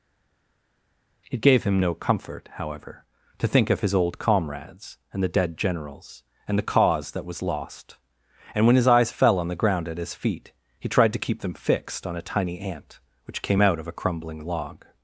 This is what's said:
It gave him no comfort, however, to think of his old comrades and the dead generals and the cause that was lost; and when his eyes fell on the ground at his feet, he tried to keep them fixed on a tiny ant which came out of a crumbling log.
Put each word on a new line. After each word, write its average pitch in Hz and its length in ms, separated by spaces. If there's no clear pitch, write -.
It 117 100
gave 131 240
him 98 160
no 87 160
comfort, - 580
however, 76 520
to 107 80
think 120 220
of - 120
his 98 140
old 87 240
comrades 80 800
and 98 120
the 92 60
dead 85 280
generals 82 680
and 104 120
the 104 40
cause 85 480
that 82 140
was 85 160
lost; 76 540
and 107 140
when 120 80
his 123 140
eyes 120 240
fell 110 260
on 85 80
the 87 80
ground 90 320
at 82 120
his 85 160
feet, - 360
he 110 100
tried 113 240
to 104 60
keep - 220
them 90 120
fixed - 540
on 85 100
a 85 60
tiny 90 360
ant 90 420
which - 180
came 98 180
out 92 200
of 78 80
a 82 100
crumbling 80 480
log. 82 400